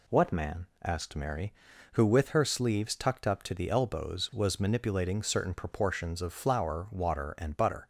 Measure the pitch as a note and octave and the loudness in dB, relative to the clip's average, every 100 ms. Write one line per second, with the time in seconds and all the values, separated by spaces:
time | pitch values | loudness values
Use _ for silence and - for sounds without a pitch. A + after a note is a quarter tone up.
0 | _ B2 F3 F2 D2+ E2 F2 _ - E2 | _ 4 4 2 -2 -6 -12 _ -4 -4
1 | - D#2 D2 D2+ G2+ - - - - - | -4 -6 -4 -4 -6 -10 -20 -20 -4 2
2 | G#2+ B2 C#3 D#3 C#3 - B2 G#2 G#2+ - | 6 6 4 2 2 0 0 0 -2 -2
3 | C3 - - G2 - F2+ F2+ A2+ B2 D#2+ | -2 0 -2 -2 -4 -4 0 2 2 -2
4 | D2 F2+ - G2+ G2+ - G2 A#2+ A2+ F#2+ | -6 -6 -6 0 0 2 0 2 0 0
5 | F2+ G2+ - G2+ F#2 F#2 - - G2 - | 0 0 0 -2 -2 -6 -8 0 0 0
6 | E2+ E2+ F2 - C3+ B2 E2 D#2 G2+ F#2+ | -4 -4 -4 -2 0 2 0 -4 -6 -2
7 | F2 D#2+ D2 - E2 D2+ A2 - | 0 0 -4 -6 -6 2 2 2